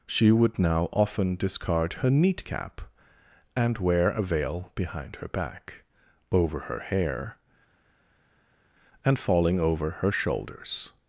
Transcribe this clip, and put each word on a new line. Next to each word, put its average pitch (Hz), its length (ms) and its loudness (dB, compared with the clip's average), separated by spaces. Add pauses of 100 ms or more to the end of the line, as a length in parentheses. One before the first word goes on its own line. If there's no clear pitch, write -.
She - 260 4
would 113 280 4
now 85 320 2
often 98 440 0
discard 85 580 0
her - 160 0
neat 170 360 2
cap - 380 -8 (720)
and 120 220 0
wear 87 320 4
a 107 120 -2
veil 85 540 -2
behind 82 420 -6
her - 100 -10
back, - 560 -8 (480)
over 80 300 2
her - 180 -8
hair, 80 580 -4 (1700)
and 135 140 4
falling 87 400 4
over 80 320 2 (120)
her 190 100 2
shoulders. - 800 -4 (160)